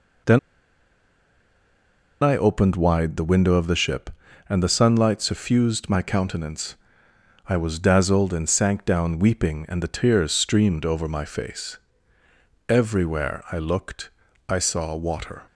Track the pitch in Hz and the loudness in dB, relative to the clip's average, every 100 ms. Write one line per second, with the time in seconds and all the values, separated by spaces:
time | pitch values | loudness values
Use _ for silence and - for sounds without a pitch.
0 | _ _ - 123 _ _ _ _ _ _ | _ _ 2 2 _ _ _ _ _ _
1 | _ _ _ _ _ _ _ _ _ _ | _ _ _ _ _ _ _ _ _ _
2 | _ _ 143 135 104 - 98 90 85 82 | _ _ 0 4 2 4 2 4 2 2
3 | 80 78 82 92 92 90 85 85 - 67 | 0 -4 2 4 4 2 2 -2 -2 -4
4 | - - _ - - 98 90 - 117 113 | -10 -18 _ -20 -4 -2 0 2 4 4
5 | 110 104 - 107 - 123 120 110 - 95 | 2 0 -4 -6 0 2 2 -2 -2 -2
6 | - 101 95 - 78 76 - - _ _ | 0 -2 -2 -4 -8 -10 -12 -14 _ _
7 | _ _ _ _ - 92 82 80 95 95 | _ _ _ _ -4 -2 -2 0 4 4
8 | 92 98 98 85 80 - 101 101 - 87 | 4 2 0 -2 -2 0 0 0 0 0
9 | 85 82 104 117 85 76 78 90 82 - | 0 2 2 2 -2 -4 -6 -6 -6 -2
10 | 123 110 78 - - 107 107 80 80 80 | 2 2 2 -2 0 2 2 0 -2 -4
11 | 78 76 73 - - - - - _ _ | -4 -6 -6 -8 -10 -12 -14 -16 _ _
12 | _ _ _ _ _ _ - 120 110 101 | _ _ _ _ _ _ 0 2 2 0
13 | 85 78 69 - - 85 78 92 - - | 0 -2 -4 -6 -8 -6 -2 -2 -4 -16
14 | - _ _ _ - 92 - 87 80 80 | -16 _ _ _ -6 -2 -2 -4 -6 -4
15 | 82 80 - - - | -4 -6 -8 -14 -18